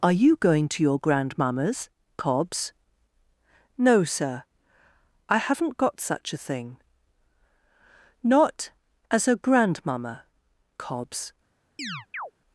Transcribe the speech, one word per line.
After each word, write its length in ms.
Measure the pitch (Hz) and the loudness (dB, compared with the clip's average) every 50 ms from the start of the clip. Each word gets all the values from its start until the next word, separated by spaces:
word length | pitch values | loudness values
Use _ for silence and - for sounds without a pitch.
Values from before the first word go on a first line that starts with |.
| - | 4
Are 200 | 175 180 180 240 | 2 4 6 6
you 120 | 302 330 | 4 4
going 300 | - - 180 160 151 151 143 | 4 4 4 4 4 2 -2
to 140 | - - 156 | 0 0 2
your 140 | 143 139 | 2 2
grandmamma's, 920 | 139 - 156 143 139 135 131 123 - 131 127 123 127 139 190 262 - - _ _ _ _ _ _ | 2 2 2 2 2 0 -2 -2 -2 -2 0 0 -2 -2 -2 -4 -6 -10 _ _ _ _ _ _
Cobbs?'' 560 | - - 147 127 131 170 180 - - - - _ _ _ _ _ _ _ _ _ _ _ _ _ _ _ _ _ _ _ _ _ - | -6 -4 -2 -2 -2 -2 -4 -6 -10 -10 -10 _ _ _ _ _ _ _ _ _ _ _ _ _ _ _ _ _ _ _ _ _ 2
No, 240 | 247 254 240 208 | 4 6 6 6
sir. 420 | 175 - - - 147 135 123 120 - _ _ _ _ _ _ _ _ _ _ _ _ _ _ _ _ - | 4 2 -2 -4 -4 -4 -6 -10 -14 _ _ _ _ _ _ _ _ _ _ _ _ _ _ _ _ -2
I 80 | 208 | 0
haven't 400 | 220 - - 277 - 339 311 - | 0 0 -2 -2 -2 -2 -4 -2
got 240 | - 170 - - - | -2 -2 -2 -2 -6
such 320 | - - 156 - _ - | -8 -6 -6 -8 _ -12
a 60 | - - | -12 -10
thing.'' 400 | - - 139 127 120 120 127 _ _ _ _ _ _ _ _ _ _ _ _ _ _ _ _ _ _ _ _ _ _ _ _ _ _ _ _ _ - | -8 -8 -8 -8 -8 -12 -16 _ _ _ _ _ _ _ _ _ _ _ _ _ _ _ _ _ _ _ _ _ _ _ _ _ _ _ _ _ 2
Not 460 | 233 262 285 311 - _ - - - _ _ _ _ _ _ _ _ | 4 6 6 4 4 _ -10 -14 -14 _ _ _ _ _ _ _ _
as 180 | - 226 - 262 | -2 0 2 2
a 80 | 240 | 0
grandmamma, 880 | 202 - 254 262 247 226 190 156 - _ 151 131 120 120 117 117 - - _ _ _ _ _ _ _ _ _ _ - | 0 2 2 4 4 4 2 0 -2 _ -6 -6 -6 -8 -10 -12 -14 -18 _ _ _ _ _ _ _ _ _ _ -16
Cobbs 560 | - - 135 123 123 _ - - - - _ _ _ _ _ _ _ _ _ - - - 1077 - - _ - - - 605 _ _ _ _ | -10 -10 -8 -10 -10 _ -12 -12 -12 -14 _ _ _ _ _ _ _ _ _ -14 -12 -12 -12 -12 -14 _ -14 -14 -14 -14 _ _ _ _